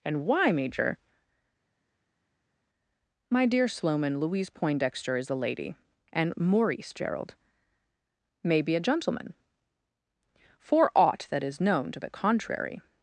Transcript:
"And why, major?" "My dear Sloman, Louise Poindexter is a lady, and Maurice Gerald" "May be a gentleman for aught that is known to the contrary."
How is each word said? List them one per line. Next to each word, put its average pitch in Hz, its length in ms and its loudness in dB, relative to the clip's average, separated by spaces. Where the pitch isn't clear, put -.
"And 151 220 -2
why, 294 260 4
major?" 131 460 -2
"My 254 160 4
dear 247 220 2
Sloman, 147 520 0
Louise 185 300 -2
Poindexter 135 680 -2
is 127 140 -4
a 139 40 0
lady, 123 400 -4
and 165 240 -2
Maurice 190 560 0
Gerald" - 440 -6
"May 165 160 2
be 160 160 0
a 165 40 0
gentleman - 520 -4
for - 380 4
aught - 340 4
that 143 140 -2
is 139 160 -6
known 180 320 2
to - 80 -12
the - 100 -8
contrary." - 720 -2